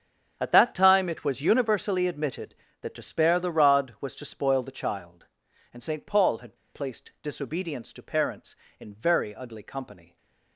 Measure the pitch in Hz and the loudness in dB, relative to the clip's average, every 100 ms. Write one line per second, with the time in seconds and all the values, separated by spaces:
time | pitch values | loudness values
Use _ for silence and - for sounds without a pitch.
0 | _ _ _ _ 127 180 240 - 190 190 | _ _ _ _ 4 4 4 4 6 6
1 | 180 160 147 127 151 240 214 208 - 185 | 2 -2 -2 0 2 2 2 0 0 0
2 | 180 147 147 123 107 _ _ _ 113 - | 0 0 -4 -4 -12 _ _ _ -10 -6
3 | - - 160 175 175 160 147 139 131 107 | -6 2 2 2 0 4 6 4 0 -8
4 | 135 - 143 - 135 135 123 - 123 101 | -8 -4 -6 -2 2 2 -2 -6 -4 -4
5 | 87 87 _ _ _ _ _ 123 - 156 | -10 -20 _ _ _ _ _ -8 -4 -4
6 | - 208 175 113 117 _ _ - 139 120 | 0 2 2 0 -8 _ _ -8 -6 -6
7 | - _ 151 - 131 170 170 135 113 - | -12 _ -8 -6 -4 -4 -4 -6 -8 -10
8 | - 156 143 101 - - _ _ 110 101 | -4 -2 -2 -4 -12 -12 _ _ -14 -4
9 | 170 165 110 104 123 110 - 139 127 95 | 0 0 0 -8 -12 -12 -8 -8 -8 -16
10 | 85 _ _ _ _ | -20 _ _ _ _